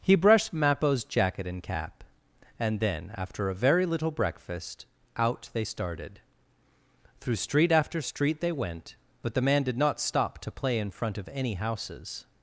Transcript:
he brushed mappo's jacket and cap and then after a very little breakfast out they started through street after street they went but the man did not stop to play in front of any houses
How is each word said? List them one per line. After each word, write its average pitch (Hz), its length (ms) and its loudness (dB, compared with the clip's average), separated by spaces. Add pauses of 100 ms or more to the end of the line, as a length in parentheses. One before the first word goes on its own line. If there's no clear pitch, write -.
he 190 140 8
brushed 202 380 6
mappo's 143 500 2
jacket 95 420 0
and 90 160 -6
cap 82 420 -6 (560)
and 110 200 0
then 90 360 -2
after 95 340 -4
a 92 60 -2
very 143 300 4
little 160 260 -2
breakfast 90 720 -4 (300)
out 120 380 -2
they 113 120 -2
started 87 580 -8 (1000)
through 120 160 -2
street 156 360 2
after 156 280 2
street 147 400 -2
they 170 120 0
went 87 420 -4 (280)
but 117 120 -2
the 127 60 2
man 139 240 4
did 123 120 0
not 143 240 0
stop - 380 -2
to - 120 -8
play 127 280 -2
in 101 120 -2
front 107 280 -4
of 95 140 -8
any 131 220 -2
houses 101 720 -6 (180)